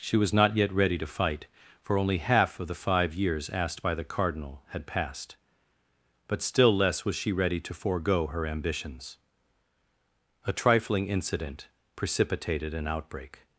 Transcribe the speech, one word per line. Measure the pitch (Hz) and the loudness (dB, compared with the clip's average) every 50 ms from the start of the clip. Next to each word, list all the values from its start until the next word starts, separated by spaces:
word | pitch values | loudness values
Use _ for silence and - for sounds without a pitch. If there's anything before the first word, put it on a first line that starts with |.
| - | -2
She | - - | 2 2
was | 107 104 92 104 | 2 4 4 6
not | 107 104 104 110 | 6 6 6 4
yet | 107 101 101 98 | 2 0 2 4
ready | 95 98 92 87 | 2 2 2 2
to | 82 80 | -2 -4
fight, | 76 - - 95 82 76 73 - _ _ _ - - - _ _ | -6 -2 0 0 0 0 -4 -10 _ _ _ -20 -20 -20 _ _
for | - 104 | -2 0
only | 98 98 98 95 | 2 2 0 0
half | 85 78 - 127 113 98 - - - | -2 0 4 4 4 4 4 0 -8
of | 90 | -8
the | 78 87 | -8 -8
five | - - 98 92 90 90 80 78 | -4 0 2 2 2 2 0 0
years | 90 98 90 80 76 73 - | -2 0 0 0 -2 -4 -6
asked | - 92 87 82 - - | -4 -2 -2 -4 -4 -4
by | - 92 82 | -4 -4 -2
the | 80 - | -2 -6
cardinal | - - - 95 87 76 78 73 69 69 69 _ - | -6 -2 0 0 0 -2 -4 -10 -10 -14 -18 _ -10
had | - 82 76 | -10 -10 -10
passed; | - - 95 80 67 67 - - - - _ _ _ _ _ _ _ _ _ _ _ _ _ _ _ _ _ _ - | -4 -4 -4 -4 -4 -8 -14 -16 -16 -18 _ _ _ _ _ _ _ _ _ _ _ _ _ _ _ _ _ _ -6
but | 107 87 | -4 -4
still | - - - 127 127 117 104 | -4 0 4 6 6 8 6
less | 98 98 92 87 - - | 6 2 2 2 0 -4
was | 104 92 | -4 -4
she | - - 110 95 | -2 -2 -2 0
ready | 90 92 90 87 87 | 2 2 2 0 -2
to | - - 87 | -4 -8 -12
forego | - - 104 92 87 80 101 95 87 80 | -6 -2 -2 -2 0 0 0 2 2 0
her | 73 71 82 80 | -2 -2 -4 -4
ambitions. | 78 78 78 76 85 76 - - 73 67 65 - - - _ _ _ _ _ _ _ _ _ _ _ _ _ _ _ _ _ _ _ _ _ _ _ _ _ _ | -4 -4 -4 -4 -4 -4 -4 -8 -10 -12 -14 -16 -18 -18 _ _ _ _ _ _ _ _ _ _ _ _ _ _ _ _ _ _ _ _ _ _ _ _ _ _
A | 101 - | -6 -6
trifling | - - 123 117 113 113 - 107 98 98 92 | 2 4 4 4 4 4 2 0 0 0 0
incident | 101 92 - - - 76 78 71 71 - - _ _ _ _ _ _ | -2 -2 -2 -2 -4 -4 -4 -8 -10 -12 -16 _ _ _ _ _ _
precipitated | - 101 - - - 107 - 92 - - - 80 73 76 78 78 | -6 -4 -4 0 0 0 0 0 -4 -2 -4 -4 -4 -4 -6 -6
an | 80 76 | -4 -4
outbreak. | 76 78 80 78 _ - 73 67 67 - - _ _ _ | -4 -4 -6 -6 _ -12 -12 -12 -14 -20 -20 _ _ _